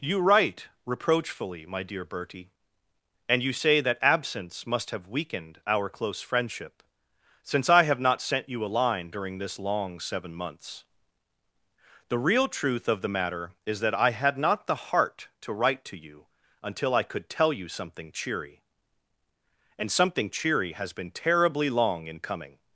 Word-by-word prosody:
You 190 +8 0
write 200 +3 +5
reproachfully, 125 - -2
my 95 +1 -5
dear 95 -1 -8
Bertie, 90 +1 -10 0.8
and 125 0 +5
you 135 0 0
say 150 +2 +5
that 125 -3 +1
absence 100 - +2
must 120 0 -2
have 90 -3 -7
weakened 100 - -6
our 105 -2 +1
close - - -5
friendship, 120 -3 -3 0.6
since 140 0 0
I 175 0 +11
have 145 -5 +1
not 125 0 +3
sent 135 0 -2
you 120 -4 -4
a 105 - -6
line 105 -9 +1
during 95 -1 -7
this 100 0 -7
long 100 -3 -3
seven 90 0 -6
months. 85 -3 -10 1.2
The 120 - 0
real 210 - +4
truth 125 - -2
of 105 -4 +1
the 100 - -2
matter 90 -2 -3 0.2
is 105 -1 -2
that - - +2
I 125 - +5
had 140 +4 +1
not - - +2
the - - -3
heart - - +1
to - - -6
write 130 +4 +1
to 95 - -11
you 75 -2 -19 0.4
until - - -1
I - - +4
could - - -8
tell 160 -1 +3
you 95 -11 -9
something 80 -1 -10
cheery; 75 0 -6 1.1
and 105 - -3
something 180 - +3
cheery 155 - +1
has 100 -1 -7
been 90 -1 -9
terribly 165 -3 +3
long 115 -10 +1
in 80 0 -11
coming. - - -8
110 Hz, 165 wpm, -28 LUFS, 90-140 Hz, 1.2 s, I